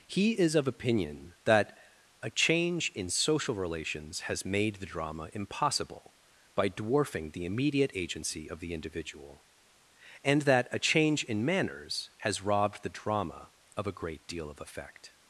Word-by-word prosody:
He 210 +5 +2
is 165 -4 +4
of 150 -4 +4
opinion 90 - -2
that 110 -3 +5 0.5
"a - - -5
change 170 0 +4
in 95 -4 -6
social 145 +7 +3
relations 80 -4 -5
has - - -3
made 100 +2 0
the 95 - -10
drama 80 -3 -7
impossible 100 -2 -2 0.4
by 100 - +3
dwarfing 110 - -1
the 90 +3 -8
immediate 140 +8 +2
agency 85 -3 -4
of - - -10
the 85 -1 -8
individual," 75 -2 -10 0.8
and 140 +2 +4
that 130 -4 +5
"a 110 - -3
change 155 +3 +5
in 110 -5 -2
manners - - -1
has 100 -3 -1
robbed 105 0 +1
the 100 -3 -7
drama 105 -8 -4 0.2
of - - -4
a - - -5
great 80 -3 -9
deal 80 -3 -7
of 75 - -17
effect." - - -14
105 Hz, 155 wpm, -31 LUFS, 85-140 Hz, 0.8 s, that